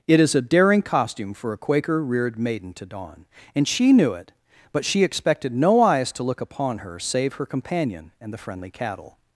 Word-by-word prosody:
It 160 0 +7
is 155 -2 +4
a 140 - +4
daring 185 +11 +5
costume 110 - -3
for 110 +1 -7
a - - -11
Quaker 155 +4 -1
reared 120 -3 -3
maiden 110 -6 -5
to 90 +4 -15
don, 95 -5 -15 0.3
and 145 0 +1
she 255 +2 +4
knew 250 - +6
it, - - -16 0.4
but - - -2
she 200 -2 +2
expected 155 -7 -1
no 190 - +4
eyes 135 - +3
to - - -7
look 125 0 -5
upon 130 -6 -5
her 95 -4 -14
save 130 +8 -2
her 145 - -7
companion 130 - -5
and 110 -2 -13
the - - -10
friendly 95 -2 -13
cattle. - - -9
130 Hz, 205 wpm, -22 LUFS, 105-160 Hz, 0.4 s, It